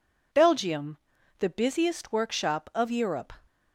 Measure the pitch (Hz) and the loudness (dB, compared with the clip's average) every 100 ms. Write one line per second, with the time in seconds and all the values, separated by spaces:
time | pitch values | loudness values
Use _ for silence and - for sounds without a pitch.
0 | _ _ _ 277 339 302 190 151 147 151 | _ _ _ 6 6 4 -2 -4 -6 -14
1 | _ _ _ _ 190 - 247 339 339 330 | _ _ _ _ -4 0 -2 2 -2 -2
2 | - 220 220 - 165 151 - - 233 240 | -4 -4 -2 -2 -2 -4 -4 -4 -2 -2
3 | 220 143 - - _ _ _ | -2 -4 -8 -18 _ _ _